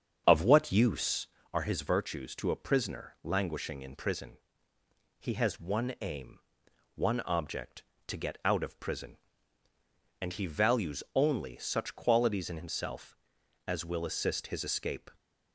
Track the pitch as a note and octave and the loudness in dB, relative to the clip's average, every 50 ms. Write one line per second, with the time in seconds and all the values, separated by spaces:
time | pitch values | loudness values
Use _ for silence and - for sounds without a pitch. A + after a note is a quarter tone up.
0 | _ _ _ _ _ - E2+ D#2 E2 G#2 C#3 D3+ - - F#2+ G#2 B2 A2+ E2 - | _ _ _ _ _ 8 8 8 8 8 8 8 8 4 4 4 4 4 2 -2
1 | - - - - - _ _ _ _ _ - E2 D#2 G#2+ F#2+ - - - F2+ G2 | -4 -4 -4 -4 -6 _ _ _ _ _ -4 -2 0 0 -2 -2 0 2 0 2
2 | - - - C#2+ C2 - - - - F2+ D#2+ - - - C#3 C3+ A#2 G2+ C#2 A#1 | 0 -2 -6 -6 -8 -8 -8 -2 0 0 0 0 0 2 2 2 2 -2 -6 -8
3 | - - - _ - E2 F#2 F#2+ G2+ F2 D#2 C#2+ - - D2 C#2 C2+ C2+ C2+ - | -10 -14 -18 _ -4 0 0 0 0 0 -2 -4 -6 -6 -8 -8 -10 -12 -12 -4
4 | - G2+ F#2 - D2 A#1+ A#1 - _ _ _ _ _ _ _ _ _ _ _ _ | -2 -2 -2 -2 -6 -12 -14 -20 _ _ _ _ _ _ _ _ _ _ _ _
5 | _ _ _ _ - B2+ A2 G2+ B2 G#2 - - E2 F2+ G2 A2+ B2 B2 - _ | _ _ _ _ -6 -4 0 0 0 0 0 -4 -4 -2 -2 0 0 -2 -4 _
6 | G#2+ F#2 D2+ C#2 B1+ A1+ A1+ - _ _ _ _ _ _ _ _ _ _ _ - | -6 -6 -6 -6 -10 -12 -16 -20 _ _ _ _ _ _ _ _ _ _ _ 0
7 | E2 G#2 A#2 B2 - - F2 E2+ D#2 D2 - C2+ B1 _ _ - _ _ _ _ | 0 2 2 0 0 0 0 0 0 -2 -6 -8 -8 _ _ -20 _ _ _ _
8 | _ - - E2 D#2 D#2 - - - F#2+ G#2 F2+ D2+ D2 - _ - - D2+ C#2 | _ -10 -8 -4 -4 -6 -6 0 0 2 2 2 0 -4 -6 _ -4 -4 -4 -4
9 | C#2+ A1+ A1 _ _ _ _ _ _ _ _ _ _ _ _ _ _ _ _ _ | -6 -12 -14 _ _ _ _ _ _ _ _ _ _ _ _ _ _ _ _ _
10 | _ _ _ _ F#2 F2+ - - G2+ E2+ D2+ F2+ G#2+ A2 B2+ A#2+ F#2+ D#2 C#2+ - | _ _ _ _ -6 -6 -2 -2 -4 -4 0 2 2 4 4 2 0 -2 -4 -6
11 | - _ _ C3 C#3+ D#3 C#3 G2+ C#2+ B1+ B1 - - - - A#2+ - - - - | -10 _ _ 2 2 4 2 0 -4 -6 -8 -10 -8 -4 -4 -4 -4 -4 -14 -2
12 | - - A2+ A#2 B2 A2+ G#2 F#2+ E2+ - E2+ E2 E2 E2 - - F2+ E2+ - - | 2 4 4 4 4 2 0 0 -4 -4 -6 -8 -8 -8 -6 -6 -6 -6 -6 -8
13 | - - _ _ _ _ _ _ _ _ _ _ _ - F2+ E2 E2 E2+ F2 E2+ | -12 -20 _ _ _ _ _ _ _ _ _ _ _ -4 -4 -4 -2 -2 -2 -2
14 | E2+ D#2+ - - - F#2+ F2 - - - F#2 D#2+ - D2+ - - - E2+ C#2+ - | -2 -2 -4 -2 -2 -2 -2 -2 -6 -6 -6 -6 -4 -4 -6 -4 -4 -4 -6 -6
15 | _ - - _ _ _ _ _ _ _ | _ -18 -20 _ _ _ _ _ _ _